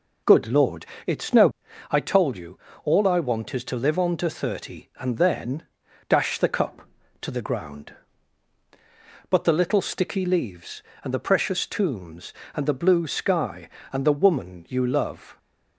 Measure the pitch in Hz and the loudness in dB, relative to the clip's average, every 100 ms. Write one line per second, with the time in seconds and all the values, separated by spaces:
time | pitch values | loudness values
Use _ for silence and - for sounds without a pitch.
0 | _ _ - 180 113 135 120 82 - - | _ _ 6 6 6 2 2 0 -12 -10
1 | - 156 - 240 180 - _ - - 147 | -6 -6 2 6 6 4 _ -20 -2 -2
2 | 147 196 160 101 85 95 - - - 170 | 2 2 2 -2 -12 -16 -20 -10 0 2
3 | 202 180 127 113 110 123 - 123 131 160 | 2 0 0 -4 -4 -6 -4 -2 -2 0
4 | 180 170 175 - 127 98 - 85 - - | -2 -2 -4 -2 -4 -4 -10 -14 -16 -8
5 | 127 117 175 85 101 151 - _ _ _ | -6 0 0 0 -4 -8 -10 _ _ _
6 | _ 151 - - 175 - - - - _ | _ 0 0 -2 -2 0 -4 -4 -20 _
7 | _ _ - 123 107 117 78 71 73 - | _ _ -6 -6 -4 -4 -4 -14 -16 -20
8 | _ _ _ _ _ _ _ _ _ _ | _ _ _ _ _ _ _ _ _ _
9 | - - _ 180 - 156 180 208 - - | -20 -20 _ 2 4 2 2 0 -2 -4
10 | 180 196 180 180 117 87 - - - - | -4 -2 0 0 -2 -10 -16 -16 -18 -12
11 | 135 127 - 185 - 180 - - 185 107 | -6 -4 2 0 2 -4 -6 -2 -2 -2
12 | 87 82 - - - - 143 131 175 175 | -8 -14 -16 -18 -10 -4 -2 0 2 2
13 | 165 - - 180 117 87 85 - - 135 | 0 -4 -2 0 -2 -8 -16 -20 -6 0
14 | 135 143 190 147 90 90 82 127 123 139 | 0 4 4 4 -4 -14 -6 -2 0 0
15 | 95 87 - - _ _ _ | -2 -6 -18 -20 _ _ _